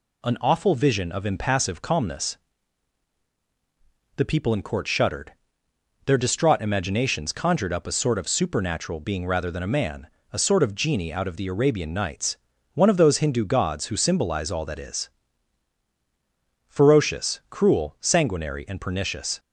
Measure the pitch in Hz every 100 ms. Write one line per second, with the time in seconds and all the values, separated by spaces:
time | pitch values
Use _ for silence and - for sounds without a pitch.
0 | _ _ 120 120 127 160 208 135 143 101
1 | 85 92 101 95 - 131 - 85 - 160
2 | 101 69 - - _ _ _ _ _ _
3 | _ _ _ _ _ _ _ _ _ _
4 | _ - 139 156 120 110 - 104 - -
5 | 117 71 - _ _ _ _ _ _ _
6 | - 135 120 - 160 139 107 101 92 101
7 | 127 - 76 - 165 175 92 87 - -
8 | 127 104 82 - 185 127 90 85 - 82
9 | 76 95 90 90 87 87 92 143 95 71
10 | 71 _ _ - - 196 127 101 151 127
11 | 82 82 95 87 95 92 135 107 78 90
12 | 92 67 - - _ _ _ - 196 180
13 | 156 - 151 120 95 131 85 76 - 101
14 | - 180 98 78 80 85 78 71 65 -
15 | - _ _ _ _ _ _ _ _ _
16 | _ _ _ _ _ _ _ - 143 151
17 | - 69 - - _ - 202 107 73 _
18 | - 175 139 90 76 69 - 95 - 92
19 | 95 76 - - _